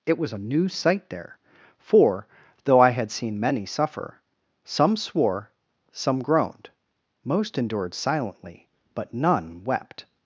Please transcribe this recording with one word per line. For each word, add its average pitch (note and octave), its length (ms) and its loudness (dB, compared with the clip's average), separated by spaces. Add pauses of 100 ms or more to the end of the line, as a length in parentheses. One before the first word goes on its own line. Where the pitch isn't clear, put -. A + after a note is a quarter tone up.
It E3 120 0
was D3+ 160 -6
a A2 40 -8
new C3 300 -2
sight F#3 420 -2
there; F2 280 -12 (400)
for, A2 500 4 (360)
though C3 160 6
I B2+ 120 8
had A#2 200 -4
seen G#2+ 280 -6
many A#2 260 -2
suffer, - 560 -6 (420)
some F3 320 2
swore, G#2+ 560 -2 (400)
some C3+ 300 -2
groaned, C#3+ 480 -2 (540)
most F#3+ 340 -2
endured G#2+ 360 -4
silently, A2 760 -6 (280)
but - 180 -8
none F#2+ 500 -2
wept. - 420 -6 (200)